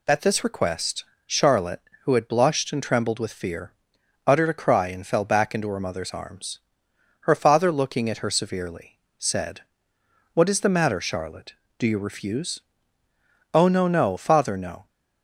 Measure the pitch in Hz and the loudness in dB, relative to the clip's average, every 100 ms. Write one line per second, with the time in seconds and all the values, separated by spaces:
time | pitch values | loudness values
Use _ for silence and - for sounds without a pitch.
0 | - 147 196 - 240 - 85 82 - - | 0 0 2 0 -4 -2 -2 -2 -6 -8
1 | - _ _ - 151 120 87 - _ _ | -12 _ _ 2 4 4 0 -8 _ _
2 | - 123 113 117 135 - - 147 - 123 | 0 0 0 2 2 2 -4 -6 -2 0
3 | 117 110 110 - 98 85 92 _ _ _ | 0 -4 -6 -6 -8 -8 -12 _ _ _
4 | _ _ - 143 160 156 - 110 90 92 | _ _ 2 4 2 0 2 2 2 -8
5 | - 113 104 107 107 113 104 98 92 92 | -4 -2 2 2 2 -2 -4 -4 -6 -6
6 | 92 82 85 92 - - _ _ _ _ | -8 -10 -12 -12 -14 -14 _ _ _ _
7 | _ _ - 151 151 151 185 147 135 131 | _ _ 0 4 6 4 4 0 -2 -2
8 | 113 104 107 - 107 92 90 85 - _ | -4 -4 -4 -4 -4 -8 -8 -12 -20 _
9 | _ _ - 98 85 - _ _ _ _ | _ _ -4 -4 -6 -12 _ _ _ _
10 | _ _ _ - 170 202 208 180 156 92 | _ _ _ 2 4 4 0 2 2 0
11 | - 87 80 92 - _ _ _ 117 107 | -4 -6 -8 -12 -20 _ _ _ -2 0
12 | 101 - 101 117 175 - _ _ _ _ | -4 -8 -6 -6 -6 -12 _ _ _ _
13 | _ _ _ _ _ 160 180 185 180 170 | _ _ _ _ _ 4 6 4 2 2
14 | 113 92 - 160 127 95 90 85 _ _ | 2 0 2 2 2 -6 -8 -12 _ _
15 | _ _ | _ _